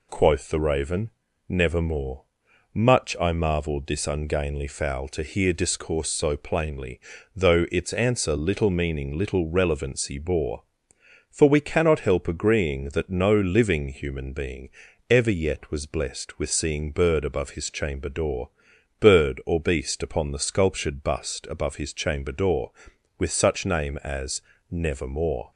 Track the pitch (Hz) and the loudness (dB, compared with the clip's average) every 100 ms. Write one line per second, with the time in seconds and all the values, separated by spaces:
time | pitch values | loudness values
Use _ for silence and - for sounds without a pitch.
0 | _ - 85 73 - 80 76 71 71 90 | _ 4 4 4 -2 -2 0 0 -2 -4
1 | 113 _ _ _ - 92 85 85 82 76 | -6 _ _ _ -6 0 2 0 -2 -4
2 | 65 65 _ _ _ _ _ 104 117 127 | -6 -10 _ _ _ _ _ 0 4 4
3 | - - 87 85 82 76 76 71 69 76 | 2 -2 0 2 0 0 -2 -6 -4 -4
4 | - 73 76 76 71 71 69 - 73 65 | -2 -4 -2 -2 -2 -6 -8 -4 -4 -4
5 | 67 - 78 101 92 85 87 - - 80 | -6 -8 -6 0 0 2 -2 -4 -4 -4
6 | 78 - 78 73 - 90 78 69 64 62 | -4 -2 -2 -2 -4 -4 -4 -8 -12 -14
7 | - - _ 92 90 85 87 90 - 92 | -18 -20 _ 2 4 6 4 -2 -2 -2
8 | 123 120 - 73 78 101 107 87 85 78 | 0 0 -2 0 0 0 0 2 0 -2
9 | 69 73 101 95 80 87 90 73 69 65 | -4 -4 -2 0 0 2 2 0 -4 -6
10 | - 71 80 87 65 57 _ _ _ _ | -8 -6 -2 0 0 -6 _ _ _ _
11 | _ - _ - 147 147 - 165 160 156 | _ -20 _ 4 6 6 4 2 4 4
12 | - 90 - 85 104 113 82 67 69 82 | 4 2 2 0 2 4 2 -2 -2 -4
13 | - 92 95 107 92 98 107 78 69 67 | -2 0 4 4 4 4 4 0 -2 -6
14 | 69 67 67 67 65 65 67 - - _ | -8 -6 -8 -6 -8 -8 -16 -20 -20 _
15 | _ 123 113 90 76 69 - 76 76 80 | _ 4 4 0 -2 -4 -6 -8 -4 -4
16 | 69 - - - 76 - 82 76 78 73 | -4 -6 -16 -8 -4 -2 -2 -2 -4 2
17 | 87 78 71 71 71 - - - 76 69 | 2 2 -2 -6 -8 -8 -10 -6 -6 -6
18 | 69 67 78 62 62 _ _ _ _ _ | -8 -4 -4 -4 -8 _ _ _ _ _
19 | 110 90 71 65 - 85 85 85 - - | 8 8 6 -2 -2 0 2 0 0 -8
20 | - 87 73 69 - - 95 - - 69 | -4 -4 -4 -4 -4 2 2 2 -6 -4
21 | - 69 - - - 76 73 - 71 - | -4 -4 -6 -10 -10 -6 -6 -4 -10 -4
22 | 90 73 67 67 95 73 58 _ - _ | -4 -4 -6 -2 0 0 -2 _ -20 _
23 | _ _ 85 - 101 - 101 82 73 71 | _ _ -4 2 2 2 -2 -2 -2 -6
24 | 71 69 67 - _ _ _ 85 82 69 | -6 -6 -6 -10 _ _ _ -4 -2 -4
25 | 65 71 82 64 - | -6 -2 -2 -2 -8